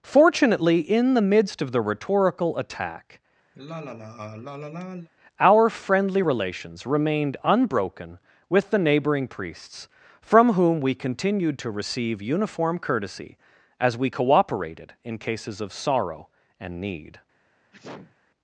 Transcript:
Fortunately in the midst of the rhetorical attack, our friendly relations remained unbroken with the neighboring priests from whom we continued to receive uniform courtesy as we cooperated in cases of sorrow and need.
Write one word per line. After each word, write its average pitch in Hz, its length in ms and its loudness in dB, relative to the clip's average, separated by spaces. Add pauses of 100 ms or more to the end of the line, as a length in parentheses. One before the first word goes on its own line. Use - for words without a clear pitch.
Fortunately 220 760 6
in 233 340 2
the 240 80 4
midst 202 400 4
of 135 100 -4
the 120 100 2
rhetorical 170 760 0
attack, - 640 -8 (2250)
our 214 300 4
friendly 196 520 -2
relations 98 680 -4
remained 151 560 -2
unbroken 110 760 -2 (300)
with 196 240 0
the 220 80 0
neighboring 147 480 2
priests - 640 -12 (320)
from 233 320 6
whom 170 280 2
we 135 140 0
continued 160 640 -2
to 120 120 -8
receive 104 520 -4
uniform 160 560 -2
courtesy 104 580 -6 (440)
as 120 180 2
we 131 100 0
cooperated 120 880 0 (100)
in 113 160 -8
cases 110 420 -8
of 101 120 -6
sorrow 90 560 -4 (320)
and 90 200 -8
need. 87 420 -10 (1200)